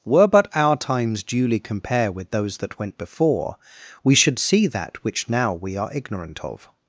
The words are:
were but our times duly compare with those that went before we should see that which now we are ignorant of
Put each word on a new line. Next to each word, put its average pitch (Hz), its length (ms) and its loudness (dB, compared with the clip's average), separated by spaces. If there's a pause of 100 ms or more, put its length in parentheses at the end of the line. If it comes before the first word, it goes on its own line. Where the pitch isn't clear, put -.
were 160 240 6
but 202 280 4
our 151 200 4
times 120 460 -2
duly 120 380 0
compare 110 520 -2
with 92 200 -10
those 104 260 -2
that - 220 -10
went 101 180 -8
before - 600 -2 (440)
we 135 120 6
should 131 260 2
see 208 260 2
that - 380 -6
which - 240 -6
now 117 260 0
we 95 220 -6
are 101 180 -4
ignorant 90 480 -8
of 62 280 -12 (200)